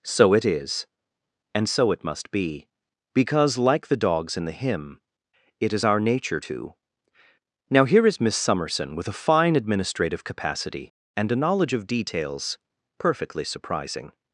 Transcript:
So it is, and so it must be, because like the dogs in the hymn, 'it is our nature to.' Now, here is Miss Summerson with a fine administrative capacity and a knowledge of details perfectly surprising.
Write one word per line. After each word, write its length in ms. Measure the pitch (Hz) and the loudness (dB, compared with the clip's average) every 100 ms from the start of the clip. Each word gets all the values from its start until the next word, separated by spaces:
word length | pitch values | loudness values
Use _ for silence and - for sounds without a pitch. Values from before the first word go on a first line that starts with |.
So 300 | - - 101 | -8 4 6
it 120 | 104 | 6
is, 420 | 110 76 69 - - _ _ _ _ _ _ | 2 -2 -4 -10 -12 _ _ _ _ _ _
and 160 | 107 107 | -2 -2
so 220 | - 120 | 2 2
it 120 | 87 | 2
must 280 | 80 76 - | -4 -8 -6
be, 360 | 101 85 73 _ _ _ _ _ | -4 -4 -6 _ _ _ _ _
because 440 | 131 127 151 147 123 | 0 2 2 2 2
like 300 | 123 151 - | 2 2 0
the 100 | 127 | 0
dogs 380 | 101 82 82 | 2 0 -2
in 100 | 92 | -6
the 60 | 82 | -6
hymn, 480 | 82 131 92 73 69 _ _ _ _ _ _ | -4 -4 -4 -8 -16 _ _ _ _ _ _
'it 140 | 110 | -2
is 120 | 107 | 2
our 160 | 110 104 | 2 2
nature 400 | 110 127 - 78 | 2 0 -2 -6
to.' 380 | - 62 73 _ _ _ _ _ _ _ _ _ _ | -6 -10 -10 _ _ _ _ _ _ _ _ _ _
Now, 140 | 135 | 4
here 240 | 131 202 226 | 6 6 6
is 140 | - | 4
Miss 160 | 113 - | 0 0
Summerson 580 | - 95 80 - 71 | 0 0 0 -4 -6
with 140 | 78 85 | -6 -8
a 100 | - | -4
fine 380 | - 156 170 156 | 2 4 4 2
administrative 680 | 107 101 92 - 85 85 | 2 -2 -2 -2 -2 -2
capacity 720 | - - 78 71 - 69 - _ _ - | -8 -6 -6 -6 -8 -10 -12 _ _ -4
and 140 | 107 | -2
a 40 | |
knowledge 380 | 120 156 196 156 | 0 0 0 0
of 140 | 123 98 | -2 -2
details 720 | 120 104 85 71 71 - - _ _ _ _ | -4 -4 -4 -4 -6 -8 -10 _ _ _ _
perfectly 460 | 175 147 - 80 | -4 -2 -6 -6
surprising. 680 | 71 - - 82 71 - 69 _ _ | -8 -10 -6 -6 -6 -10 -12 _ _